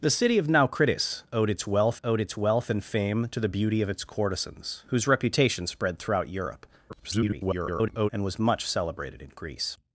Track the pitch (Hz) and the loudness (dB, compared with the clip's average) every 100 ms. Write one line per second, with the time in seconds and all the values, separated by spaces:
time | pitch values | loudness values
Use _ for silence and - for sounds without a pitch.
0 | 151 - 240 226 151 160 131 - 143 - | 2 2 4 4 6 6 4 4 2 2
1 | - - - 117 107 95 - 101 110 120 | -2 -6 -4 0 2 0 0 4 4 2
2 | 120 113 104 - 104 113 120 107 - 110 | -2 0 -2 0 2 2 0 -4 0 0
3 | 101 110 117 - 110 98 107 110 101 98 | 0 0 -2 -2 -2 0 0 2 0 -4
4 | - - 101 90 - - - - - 123 | -8 -2 -2 -2 -6 -10 -14 -14 -2 0
5 | 135 131 120 127 131 - 87 - 92 82 | 2 2 2 2 2 2 -6 -2 -4 -4
6 | - 98 67 95 82 53 - _ _ - | -2 0 0 -4 -6 -8 -20 _ _ -18
7 | - 98 110 - 92 90 85 85 110 113 | -4 0 0 0 -2 -2 -2 -2 -2 0
8 | 104 107 98 90 113 104 - 104 85 76 | -2 0 -4 0 0 0 -2 -2 -2 -4
9 | 67 64 69 - 82 65 - - _ | -10 -10 -18 -12 -12 -8 -10 -10 _